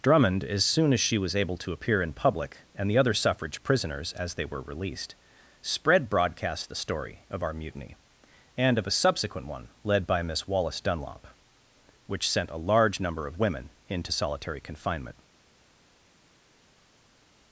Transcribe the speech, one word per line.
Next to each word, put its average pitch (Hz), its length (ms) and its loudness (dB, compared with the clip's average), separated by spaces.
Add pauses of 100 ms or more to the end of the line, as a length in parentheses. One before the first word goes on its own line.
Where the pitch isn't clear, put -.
Drummond, 117 420 6
as 98 220 0
soon 156 280 4
as 117 60 4
she - 200 2
was 92 160 -2
able 92 220 0
to 90 160 -6
appear 101 280 2
in 80 120 -2
public, 85 440 0 (180)
and 101 140 -2
the 104 80 4
other 127 160 4
suffrage 87 480 -2
prisoners, 82 520 -2
as 90 200 -6
they 78 120 -4
were 71 160 -8
released, 73 540 -8 (460)
spread 156 480 2
broadcast 87 600 -2
the - 60 -12
story 71 540 -6
of 87 140 -4
our 80 80 -2
mutiny, 78 440 -10 (600)
and 127 220 4
of 101 100 -2
a 95 40 -2
subsequent 104 560 0
one 64 200 -10 (160)
led 101 240 2
by 90 140 2
Miss 82 260 -4
Wallace 90 320 0
Dunlop, 82 480 -4 (800)
which 98 220 -2
sent 92 200 0
a 82 80 -8
large 104 420 4
number 82 280 -2
of 80 120 -10
women 73 320 -2 (160)
into 90 240 -4
solitary 73 500 -4
confinement. 78 580 -6 (2250)